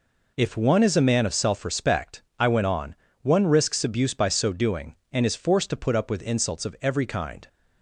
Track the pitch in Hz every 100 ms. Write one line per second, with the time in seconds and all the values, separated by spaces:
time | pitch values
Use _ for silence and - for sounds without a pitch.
0 | _ _ _ - 117 - 113 185 220 170
1 | 131 123 107 - 113 101 87 - - 85
2 | - - _ _ 120 117 95 87 69 -
3 | _ _ 127 175 190 151 - - 127 110
4 | 131 - 101 - 113 90 117 85 73 -
5 | _ 131 120 - - 190 - 143 - 113
6 | - 101 - 117 - 85 104 - 135 135
7 | 123 101 76 50 - _ _ _